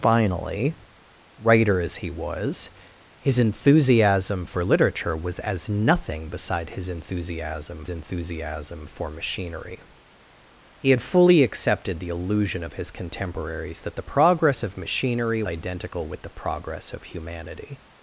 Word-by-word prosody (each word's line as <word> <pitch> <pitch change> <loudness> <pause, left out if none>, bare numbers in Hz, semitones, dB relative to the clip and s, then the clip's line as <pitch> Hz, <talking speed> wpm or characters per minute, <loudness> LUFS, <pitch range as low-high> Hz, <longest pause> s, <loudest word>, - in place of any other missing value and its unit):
Finally, 115 - +1 0.6
writer 115 -3 +4
as 85 -2 +1
he - - -7
was, - - -2 0.5
his 135 -2 +5
enthusiasm 105 - +4
for 90 -1 -4
literature 85 -1 +2
was 90 +3 -4
as 100 -2 -1
nothing 105 - 0
beside 85 -1 -1
his 95 -1 -6
enthusiasm 85 -2 -7
enthusiasm 80 -2 -8
for 80 - -9
machinery: 85 +1 -7 1.0
he 135 - +2
had 125 -2 +4
fully 180 -4 +6
accepted 105 -8 +5
the 90 - -9
illusion 95 +2 -2
of 85 - -10
his - - -3
contemporaries 85 -2 -7
that - - -9
the - - -7
progress 155 -4 +3
of 100 -5 -6
machinery 115 +3 -1
identical 90 +2 -7
with - - -11
the - - -12
progress - - -4
of - - -12
humanity. 85 0 -12
90 Hz, 125 wpm, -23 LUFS, 85-115 Hz, 1.0 s, fully